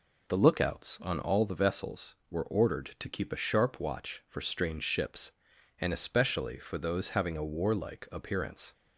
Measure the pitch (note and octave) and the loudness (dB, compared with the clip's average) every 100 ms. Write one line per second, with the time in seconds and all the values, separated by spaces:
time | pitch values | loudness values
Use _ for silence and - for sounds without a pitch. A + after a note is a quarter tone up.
0 | _ _ _ F#2+ C3 - C#2 - - - | _ _ _ 6 6 6 0 0 -6 -6
1 | F2 F2 - G2+ G#2 - G2 - - - | -4 -4 2 2 2 2 2 2 -4 -6
2 | - - _ E2+ - G2 A2+ C#2+ C#2 - | -8 -8 _ -4 0 4 4 2 -6 -10
3 | - - G2 - - G#2+ C3 - D#2 B1+ | -10 -4 -4 -2 0 2 2 0 -4 -4
4 | - - _ E2 - - E2+ D#2 - - | -8 -14 _ -6 -2 0 0 0 0 0
5 | - - - _ _ _ _ _ F2 E2+ | 0 -2 -4 _ _ _ _ _ -2 2
6 | - A#2+ C3 - A#1+ B1+ - E2 D#2+ F2 | 2 4 2 0 -4 -8 -8 -4 -2 0
7 | - G#2+ F2 D#2+ D2+ D#2 G2 G#2+ - - | 0 0 0 -2 -2 0 2 0 -4 -10
8 | - F2 - F#2+ D#2 - - _ _ | -10 -10 -4 -2 -2 -6 -10 _ _